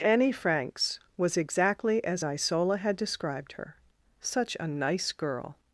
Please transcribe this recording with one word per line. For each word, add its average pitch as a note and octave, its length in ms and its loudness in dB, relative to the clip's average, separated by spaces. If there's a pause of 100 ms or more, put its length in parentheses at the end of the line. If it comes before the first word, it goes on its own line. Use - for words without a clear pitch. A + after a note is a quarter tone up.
Annie A#3+ 280 6
Franks - 640 -2 (180)
was F3 220 2
exactly G3+ 640 2
as F3 220 -2
Isola E3+ 540 0
had G3+ 180 0
described C#3+ 600 -4
her, - 180 -12 (460)
"such - 360 -2
a D#3+ 80 -4
nice D3 460 0
girl." C#3 460 -4 (160)